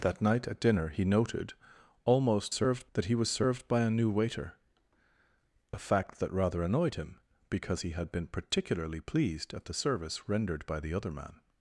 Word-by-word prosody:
That 90 Hz, -1 st, +1 dB
night 110 Hz, +3 st, +3 dB
at -, -, -6 dB
dinner 100 Hz, -9 st, +4 dB
he 85 Hz, +5 st, -1 dB
noted, 105 Hz, +4 st, +2 dB, 0.5 s
almost 115 Hz, -5 st, +4 dB
served, 130 Hz, 0 st, +1 dB
that -, -, -1 dB
he 120 Hz, -, +2 dB
was 115 Hz, -1 st, +2 dB
served 125 Hz, +1 st, +1 dB
by 120 Hz, -1 st, +3 dB
a 115 Hz, -1 st, +3 dB
new 115 Hz, 0 st, +3 dB
waiter, 110 Hz, +3 st, -1 dB, 1.2 s
a -, -, -7 dB
fact -, -, 0 dB
that -, -, -1 dB
rather 90 Hz, -2 st, 0 dB
annoyed 140 Hz, -, +2 dB
him 85 Hz, +4 st, -9 dB, 0.3 s
because -, -, -2 dB
he 90 Hz, -1 st, -4 dB
had 85 Hz, -1 st, -6 dB
been 85 Hz, -2 st, -3 dB
particularly 80 Hz, +2 st, -2 dB
pleased 80 Hz, -, -1 dB
at -, -, -11 dB
the -, -, -9 dB
service 80 Hz, -1 st, -2 dB
rendered 105 Hz, -7 st, -1 dB
by 80 Hz, -1 st, -4 dB
the 80 Hz, 0 st, -6 dB
other 100 Hz, 0 st, -3 dB
man. 75 Hz, 0 st, -13 dB
100 Hz, 185 wpm, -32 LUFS, 85-115 Hz, 1.2 s, dinner